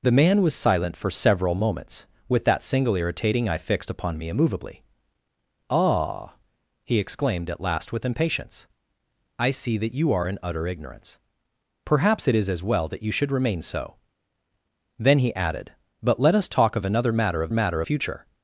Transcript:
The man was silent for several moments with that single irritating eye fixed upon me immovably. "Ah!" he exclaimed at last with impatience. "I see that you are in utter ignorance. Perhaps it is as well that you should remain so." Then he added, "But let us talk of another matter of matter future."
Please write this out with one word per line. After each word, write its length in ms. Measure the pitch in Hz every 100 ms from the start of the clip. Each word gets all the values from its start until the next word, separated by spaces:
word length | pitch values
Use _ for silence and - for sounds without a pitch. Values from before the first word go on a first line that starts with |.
The 80 | 127
man 300 | 123 165 202
was 140 | 175
silent 420 | - 117 90 87 -
for 140 | 98
several 420 | - 120 95 90
moments 540 | 90 107 80 - - - _ _
with 180 | 123
that 180 | - 101
single 320 | - 135 127
irritating 520 | 95 85 85 107 120 113
eye 120 | 80
fixed 300 | - 101 -
upon 280 | 92 87 80
me 120 | 82
immovably. 520 | 104 156 98 52 - _ _ _ _ _ _ _ _ _
"Ah!" 640 | 143 185 98 78 50 - _ _ _ _ _
he 140 | - 117
exclaimed 540 | 98 - 139 90 85
at 100 | 82
last 320 | 92 82 -
with 100 | 113
impatience. 640 | 127 123 160 - - - - _ _ _ _ _ _ -
"I 140 | 123
see 260 | 135 - 110
that 160 | 110
you 180 | 131 160
are 160 | 95 87
in 120 | 101
utter 240 | 90 80
ignorance. 540 | 87 87 69 53 - - _ _ _ _ _ _
Perhaps 420 | - 147 185 220 -
it 60 |
is 160 | 110 98
as 140 | 87
well 240 | 95 101 80
that 160 | -
you 80 | 107
should 200 | - 143
remain 300 | 135 127 90
so." 360 | - 78 - _ _ _ _ _ _ _ _ _ _ -
Then 220 | 113 143
he 160 | 127
added, 380 | - 85 67 50 _ _ _
"But 180 | 110 113
let 140 | 143
us 140 | 208 -
talk 280 | - 110
of 80 | 107
another 300 | 98 110 123
matter 300 | 113 104 82
of 80 | 80
matter 300 | 113 98 82 82
future." 380 | 147 - - _ _